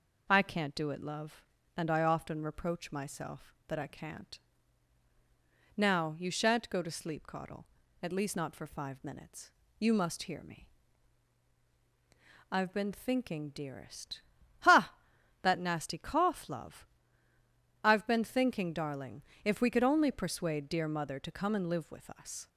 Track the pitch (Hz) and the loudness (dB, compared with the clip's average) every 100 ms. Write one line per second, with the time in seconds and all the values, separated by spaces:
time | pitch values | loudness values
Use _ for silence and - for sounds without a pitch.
0 | _ _ - 196 196 175 143 - 151 139 | _ _ 2 4 4 -4 -4 -4 -4 -4
1 | 147 151 156 - _ _ _ - 165 160 | -8 -8 -10 -16 _ _ _ -4 2 4
2 | 160 165 - 156 156 - 175 170 - 143 | 4 4 0 -6 -6 -4 -4 -4 -6 -8
3 | 139 - 151 139 - _ - 156 143 - | -8 -10 -10 -10 -18 _ -8 -6 -6 -10
4 | 170 - 202 - _ _ _ _ _ _ | -12 -12 -16 -18 _ _ _ _ _ _
5 | _ _ _ _ _ _ _ - 208 180 | _ _ _ _ _ _ _ 0 4 4
6 | 160 156 180 - 220 233 - 185 165 - | 2 -2 -4 2 4 2 0 -4 -4 -6
7 | 165 151 - 147 - - - _ _ _ | -8 -8 -10 -12 -12 -14 -16 _ _ _
8 | 175 185 208 196 156 - 151 - 139 135 | -4 -2 0 -2 -4 -6 -10 -6 -8 -8
9 | 151 - - - - _ _ _ 220 220 | -10 -12 -14 -18 -18 _ _ _ 2 2
10 | 170 - - 151 80 - - _ _ _ | 0 -4 -8 -10 -12 -20 -20 _ _ _
11 | _ _ _ _ _ _ _ _ _ _ | _ _ _ _ _ _ _ _ _ _
12 | _ _ - - _ 190 185 202 202 190 | _ _ -20 -20 _ -2 0 -2 -2 -4
13 | - 254 - 156 147 143 139 110 - - | -2 -2 -2 -6 -6 -8 -10 -10 -14 -16
14 | - - _ _ - _ - - - - | -14 -16 _ _ -20 _ 8 8 8 -12
15 | _ _ _ _ 185 180 180 165 - 160 | _ _ _ _ 2 2 0 -2 -4 -10
16 | - 302 359 277 - 123 - - - _ | -2 2 2 0 -8 -10 -10 -18 -20 _
17 | _ _ _ _ _ _ _ _ 214 214 | _ _ _ _ _ _ _ _ 4 4
18 | - 233 214 254 254 220 175 160 151 139 | 4 0 2 2 2 2 -4 -2 -4 -4
19 | 135 110 - - 208 202 247 247 247 311 | -8 -12 -18 -4 -2 2 4 6 6 6
20 | 294 - 175 - 170 151 143 165 156 151 | 2 2 -4 -2 -2 -2 -2 -2 0 -2
21 | 143 135 - - 202 214 175 170 151 - | -4 -6 -8 -4 0 0 0 -2 -4 -14
22 | - - - - - | -16 -16 -14 -14 -14